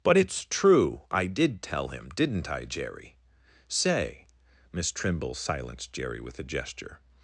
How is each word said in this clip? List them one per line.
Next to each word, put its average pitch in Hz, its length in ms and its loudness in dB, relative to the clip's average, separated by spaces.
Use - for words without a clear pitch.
"But 87 140 8
it's - 280 2
true! 101 560 6
I 92 160 2
did 117 340 0
tell 71 280 -4
him, 64 260 -12
didn't 113 340 0
I, 64 160 -6
Jerry?" 62 520 -10
"Say!" - 600 0
Miss 87 200 -2
Trimble 71 440 -2
silenced - 580 -6
Jerry 60 280 -6
with 58 200 -12
a 78 40 -8
gesture. 65 560 -8